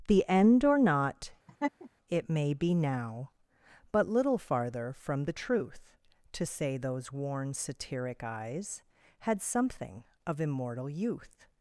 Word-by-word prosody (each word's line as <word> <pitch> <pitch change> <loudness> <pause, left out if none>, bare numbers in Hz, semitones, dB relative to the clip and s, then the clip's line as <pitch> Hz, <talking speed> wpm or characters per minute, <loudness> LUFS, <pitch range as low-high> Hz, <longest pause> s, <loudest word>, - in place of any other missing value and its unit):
The 200 -2 +6
end 215 +8 +8
or 285 0 +7
not, 140 - +3 0.8
it 170 -1 -1
may 150 -2 +1
be 170 +5 +1
now 130 -5 -2 0.6
But 210 -2 +4
little 250 +3 +3
farther 120 - -3
from 140 +1 -4
the 170 - -2
truth 240 +8 -3 0.4
To 175 - -3
say 140 -5 -3
those 130 0 -5
worn 140 0 -4
satiric 125 -3 -6
eyes 115 - -7 0.4
Had 220 -3 -1
something 245 - -2 0.2
of 165 -2 -3
immortal 130 -3 -3
youth. 200 +11 -6
145 Hz, 130 wpm, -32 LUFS, 130-190 Hz, 0.8 s, end